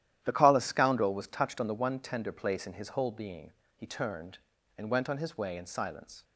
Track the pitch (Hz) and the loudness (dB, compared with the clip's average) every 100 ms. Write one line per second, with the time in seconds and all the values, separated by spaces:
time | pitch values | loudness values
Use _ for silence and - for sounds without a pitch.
0 | _ _ - - 143 139 - - 135 127 | _ _ -4 8 8 8 4 4 4 4
1 | 101 98 98 - 135 - 110 107 127 131 | 2 0 -6 -2 -2 -2 -4 -2 -2 -4
2 | - 123 101 - 104 95 - 92 104 - | -6 -6 -6 -4 -2 -2 -6 -10 -6 -4
3 | 127 110 104 85 80 _ _ _ 113 - | -4 -6 -10 -10 -16 _ _ _ -14 -6
4 | 120 85 87 - _ _ _ - 107 123 | -4 -4 -10 -16 _ _ _ -12 -2 -2
5 | 131 143 160 - 98 87 87 - 98 76 | 0 -4 -6 -6 -6 -6 -8 -6 -6 -8
6 | - - _ | -18 -20 _